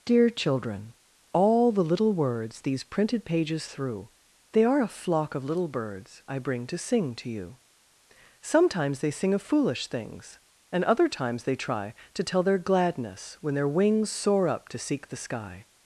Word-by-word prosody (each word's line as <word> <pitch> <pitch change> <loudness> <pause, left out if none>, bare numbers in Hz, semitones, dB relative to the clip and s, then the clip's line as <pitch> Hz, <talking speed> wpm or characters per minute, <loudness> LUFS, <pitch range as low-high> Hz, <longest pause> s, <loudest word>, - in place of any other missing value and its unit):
Dear 240 -1 +6
Children, 120 - -3 0.4
all 225 +7 +6
the 200 -4 +3
little 180 +7 +3
words 120 - -2
These 135 -2 -3
printed 215 +2 -1
pages 160 -1 -2
through, 120 -7 -7 0.4
They 220 - +6
are 265 +5 +4
a 235 - +1
flock 160 -6 -2
of 145 - -4
little 165 +5 -1
birds 110 - -9
I 135 0 -5
bring 125 -2 -4
to 175 - -5
sing 195 - 0
to 125 - -9
you. 110 +2 -10 0.8
Sometimes 170 - +3
they 155 -1 0
sing 190 +7 +1
of 200 - -2
foolish 300 +8 +1
things, - - -10 0.3
And - - +1
other 350 -1 +5
times 120 - -4
they 135 +1 0
try 105 -4 -5 0.2
To 200 - -1
tell 185 0 +1
their 195 +1 +3
gladness 175 - -1
when 150 -2 -2
their 140 0 +1
wings 210 +7 +3
Soar 200 -4 +2
up - - -4
to 125 - -9
seek 140 +4 -5
the 130 - -9
sky. 105 -5 -9
155 Hz, 180 wpm, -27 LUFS, 125-200 Hz, 0.8 s, Dear